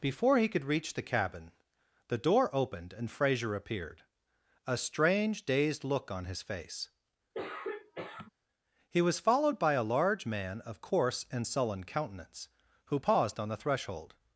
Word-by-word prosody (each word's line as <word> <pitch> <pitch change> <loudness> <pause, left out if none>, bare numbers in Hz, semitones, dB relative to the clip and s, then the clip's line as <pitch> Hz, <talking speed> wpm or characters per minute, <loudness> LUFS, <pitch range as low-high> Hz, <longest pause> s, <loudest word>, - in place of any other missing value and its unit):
Before 235 - +4
he 220 -1 +4
could 180 -9 -1
reach 155 +3 -1
the - - -5
cabin 85 -1 -1 0.6
the 120 - -1
door 210 - +5
opened 125 -10 -2
and 115 +3 -7
Fraser 120 -5 +1
appeared, 100 - -7 0.6
a 125 - +1
strange, 190 - +2
dazed 140 +2 +2
look 135 -3 -2
on 95 -2 -6
his 95 0 -6
face. - - -7 2.0
He 175 - +2
was 175 -1 +3
followed 265 +3 +4
by 155 -3 +4
a 120 -5 +1
large 190 - +2
man 100 -1 -4
of 115 -2 -13
coarse 125 0 +1
and 120 -3 -3
sullen 110 -9 -1
countenance, 100 - -7 0.4
who 145 - 0
paused 125 - +2
on 105 0 -4
the 110 - -4
threshold. 105 - -4
135 Hz, 150 wpm, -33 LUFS, 110-175 Hz, 2.0 s, door